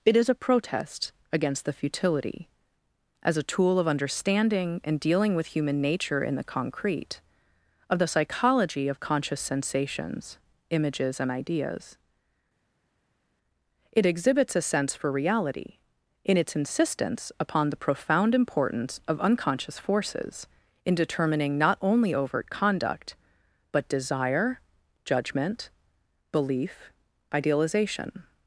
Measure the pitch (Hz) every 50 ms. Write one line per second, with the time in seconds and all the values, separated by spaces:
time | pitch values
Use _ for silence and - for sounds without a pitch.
0 | _ 220 214 233 233 262 240 _ - - 254 240 - - - 113 - - - -
1 | - - _ _ _ _ - 156 151 143 139 - - 147 143 - - 143 - -
2 | - 180 160 143 - 110 - - 170 _ _ _ _ _ _ _ _ _ _ _
3 | _ _ _ _ _ - 160 156 147 - - - 185 180 185 185 170 160 147 139
4 | 139 135 - - - 196 196 208 220 226 208 190 180 175 170 175 - 156 156 143
5 | - 160 170 190 214 214 190 160 160 - - 156 151 143 143 143 139 143 160 190
6 | - - 147 139 123 120 139 135 - - - 135 123 123 - - - 208 170 -
7 | - _ - - _ _ _ _ _ _ _ _ _ _ _ _ _ _ 180 175
8 | 180 156 - 165 156 - - - - 247 262 262 202 160 - 143 139 139 139 -
9 | - - 151 147 147 - 147 - - - 139 139 139 - - 139 139 139 - -
10 | - 82 - - - - - _ _ _ _ _ _ _ 165 156 151 147 135 -
11 | 135 131 127 - 135 127 127 127 - - 170 156 135 - 85 - - - - _
12 | _ _ _ _ _ _ _ _ _ _ _ _ _ _ _ _ _ _ _ _
13 | _ _ _ _ _ _ _ _ _ _ _ _ _ _ _ _ _ _ _ 226
14 | 190 180 170 170 170 254 269 285 262 - - 180 156 - - 147 139 135 - -
15 | - 147 135 139 139 175 220 233 180 143 - - - - _ _ _ _ _ _
16 | _ _ _ _ _ - 196 180 160 - - 156 143 - - - 320 - - -
17 | - 85 113 - - - - _ - - - 156 151 147 151 - - - 143 -
18 | - - 156 170 202 226 240 254 247 - - 151 135 - - 117 117 - - -
19 | _ - 160 151 - 196 240 233 - 151 135 135 - - - - - - 196 208
20 | 196 - - - - - - - - _ _ _ _ _ _ _ _ 180 180 165
21 | 165 - - - 165 156 156 151 143 143 143 147 151 170 202 - 185 190 220 240
22 | 233 190 151 135 139 131 - 120 - - - - 196 208 196 180 - - - -
23 | - - - _ _ _ _ _ _ _ _ _ _ _ - 147 135 _ 143 135
24 | 131 - 143 131 131 127 135 156 208 254 254 - _ _ _ _ _ _ _ _
25 | _ - 135 127 - - - 135 139 180 226 - - - _ _ _ _ _ _
26 | _ _ _ _ _ _ - 156 139 135 135 127 143 185 - - - - _ _
27 | _ _ _ _ _ _ - 147 143 151 147 147 160 156 - 214 214 196 - -
28 | - - _ 185 - _ _ _ _